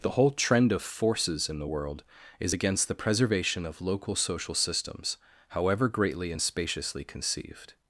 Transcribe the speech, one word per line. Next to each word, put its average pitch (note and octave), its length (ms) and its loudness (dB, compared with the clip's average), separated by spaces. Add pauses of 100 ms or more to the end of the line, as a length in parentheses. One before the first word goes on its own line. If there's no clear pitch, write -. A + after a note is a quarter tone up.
The F#2+ 100 0
whole C3+ 200 4
trend A#2+ 400 4
of F#2 100 2
forces - 680 0
in D#2 100 -6
the D2 80 -4
world D2 380 -4 (360)
is F#2 140 0
against F#2+ 360 2
the - 80 -2
preservation G#2 720 2
of D#2+ 160 -8
local G2 340 -2
social - 380 -2
systems - 640 -4 (340)
however F#2+ 360 2
greatly F2+ 460 0
and D#2+ 100 -4
spaciously - 640 -4
conceived. - 720 -8 (140)